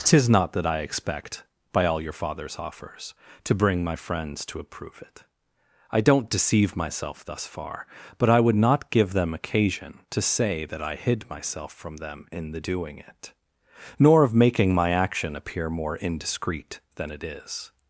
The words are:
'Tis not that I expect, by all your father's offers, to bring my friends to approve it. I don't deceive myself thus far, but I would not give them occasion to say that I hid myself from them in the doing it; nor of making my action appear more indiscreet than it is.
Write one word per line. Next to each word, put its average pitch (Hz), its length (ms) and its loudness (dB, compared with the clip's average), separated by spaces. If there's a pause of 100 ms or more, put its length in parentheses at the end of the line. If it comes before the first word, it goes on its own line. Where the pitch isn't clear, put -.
'Tis 139 240 6
not 101 260 4
that 87 120 -2
I 80 140 0
expect, - 640 -8 (280)
by 92 140 2
all 80 160 0
your 78 120 -8
father's 76 440 -8
offers, - 560 -14 (300)
to - 100 0
bring 92 300 2
my 82 120 -2
friends 80 500 -8
to - 140 -12
approve - 440 -16
it. - 200 -20 (680)
I 113 100 2
don't 135 280 4
deceive 104 460 2
myself 76 500 -6
thus 76 200 -12
far, - 400 -12 (320)
but 113 120 4
I 117 100 8
would 117 160 4
not 117 360 2
give 98 220 4
them 85 200 0
occasion 90 680 -2 (120)
to 107 100 -2
say 92 440 -2
that 78 180 -10
I 76 140 -6
hid 110 360 -4
myself 78 420 -10
from 78 260 -14
them 73 340 -12
in 80 200 -10
the 80 80 -8
doing 80 380 -6
it; - 340 -20 (680)
nor 156 260 8
of 117 100 2
making 117 400 6
my 87 160 2
action 90 440 0
appear 80 360 -6
more 82 260 -4
indiscreet - 840 -6 (160)
than 78 140 -8
it 73 140 -12
is. - 480 -12 (180)